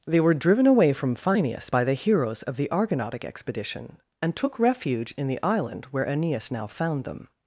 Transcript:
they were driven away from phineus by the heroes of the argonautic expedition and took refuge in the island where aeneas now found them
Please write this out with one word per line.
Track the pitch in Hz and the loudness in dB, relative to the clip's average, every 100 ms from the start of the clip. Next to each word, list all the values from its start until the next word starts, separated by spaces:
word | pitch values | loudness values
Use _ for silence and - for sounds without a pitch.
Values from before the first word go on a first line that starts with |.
they | - 165 | 2 4
were | 160 | 4
driven | 156 165 214 | 4 4 6
away | 262 254 160 | 6 6 6
from | 135 131 | 4 -2
phineus | 120 185 196 139 110 - | 0 0 2 0 -4 -2
by | 127 | 0
the | 123 | 2
heroes | 135 208 202 117 113 | 0 2 2 0 -4
of | - 120 | -8 -4
the | - | -2
argonautic | 170 220 139 110 117 | -2 0 -2 -4 -8
expedition | 65 - - 104 104 - 120 - _ _ | -10 -10 -8 -8 -8 -10 -12 -18 _ _
and | 165 | -4
took | - 277 - | -2 -4 2
refuge | 233 254 143 120 117 - | 2 2 -2 -2 -4 -4
in | 139 | -4
the | 131 | -2
island | 180 214 135 - - | 0 -2 -2 -8 -6
where | 135 - | -4 -2
aeneas | 143 165 123 - | -2 -2 -2 -4
now | 117 107 | -6 -8
found | - 165 143 | -4 -4 -2
them | 120 78 - _ | -6 -12 -16 _